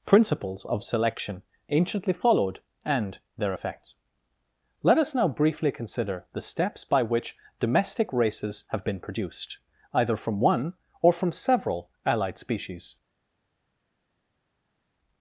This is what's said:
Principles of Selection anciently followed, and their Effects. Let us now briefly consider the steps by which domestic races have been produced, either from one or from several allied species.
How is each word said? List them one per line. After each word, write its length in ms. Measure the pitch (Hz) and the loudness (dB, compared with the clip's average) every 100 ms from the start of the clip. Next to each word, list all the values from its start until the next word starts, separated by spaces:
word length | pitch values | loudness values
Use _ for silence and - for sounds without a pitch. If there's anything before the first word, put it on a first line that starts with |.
Principles 600 | - 214 226 - 95 95 | 8 6 6 0 -4 -8
of 180 | - 104 | -4 -4
Selection 600 | - 113 113 - - 98 _ _ _ | 0 0 0 0 -8 -8 _ _ _
anciently 420 | 147 180 202 190 | 0 2 0 -2
followed, 480 | 175 247 180 95 - _ _ | 0 2 4 2 -4 _ _
and 360 | - 135 101 - _ - | -2 -2 -2 -8 _ -4
their 160 | 101 | -2
Effects. 460 | 92 95 - - - _ _ _ _ _ _ _ _ | -2 -6 -8 -18 -20 _ _ _ _ _ _ _ _
Let 160 | 156 269 | 2 2
us 160 | 302 | 2
now 140 | 262 185 | 0 0
briefly 460 | 123 156 151 151 | 2 0 2 -2
consider 520 | - 113 - 101 90 - | -2 -6 -4 -4 -4 -6
the 80 | - | -6
steps 440 | - - 190 - | -6 -2 -2 -4
by 180 | - 139 | 0 0
which 320 | 117 117 - - - _ | 2 0 -2 -16 -20 _
domestic 540 | 117 147 190 - 208 | 2 2 0 -4 -2
races 520 | 123 113 - 107 - - | 2 2 0 -4 -6 -6
have 160 | 104 | -4
been 160 | 110 98 | -4 -4
produced, 580 | - 104 92 - - - _ _ _ | -6 -4 -4 -6 -10 -10 _ _ _
either 220 | 135 117 | -2 0
from 240 | 110 - 101 | -2 -2 0
one 360 | 127 131 139 - _ _ | 2 2 -2 -8 _ _
or 100 | 170 | 2
from 220 | 170 180 | 4 -2
several 560 | - - 247 110 87 - _ | 0 2 2 0 -4 -8 _
allied 340 | 143 117 95 - | -2 0 -2 -4
species. 560 | - 110 - 90 - - _ _ _ _ _ _ _ _ _ _ _ _ _ _ _ _ _ _ _ _ _ _ | -4 -4 -4 -8 -10 -14 _ _ _ _ _ _ _ _ _ _ _ _ _ _ _ _ _ _ _ _ _ _